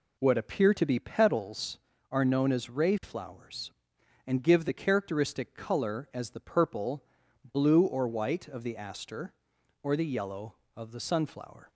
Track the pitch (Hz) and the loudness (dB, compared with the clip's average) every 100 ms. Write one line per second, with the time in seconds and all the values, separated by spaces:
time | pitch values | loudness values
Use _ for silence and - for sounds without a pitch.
0 | _ _ 135 117 - - 196 208 147 123 | _ _ 2 2 0 4 4 6 2 0
1 | - - 220 127 98 110 - - _ _ | -2 2 4 4 -4 -10 -12 -12 _ _
2 | _ 135 131 131 135 127 - 123 170 202 | _ 0 2 4 2 0 -4 -2 0 0
3 | - 113 87 92 - - - _ _ _ | -4 -10 -10 -16 -16 -14 -14 _ _ _
4 | _ _ - 131 131 170 156 - - 196 | _ _ -4 0 4 4 4 -4 0 0
5 | - 151 143 - 120 - - 175 113 110 | 0 -2 0 -2 -8 -10 -4 -2 0 -4
6 | 143 123 120 - - - 165 107 104 143 | -8 -8 -8 -10 -2 2 2 0 -6 -6
7 | _ _ _ _ - 139 147 160 190 131 | _ _ _ _ -6 0 6 6 4 0
8 | 123 113 110 180 - 135 120 107 101 92 | -2 -2 -2 -4 -6 -8 -8 -8 -10 -12
9 | - 113 180 _ _ _ _ _ 143 147 | -12 -10 -12 _ _ _ _ _ -2 -2
10 | 165 120 98 98 110 _ _ - 110 117 | 0 -4 -4 -8 -12 _ _ -14 -12 -10
11 | - 165 156 - - - - | -2 0 0 -6 -18 -18 -20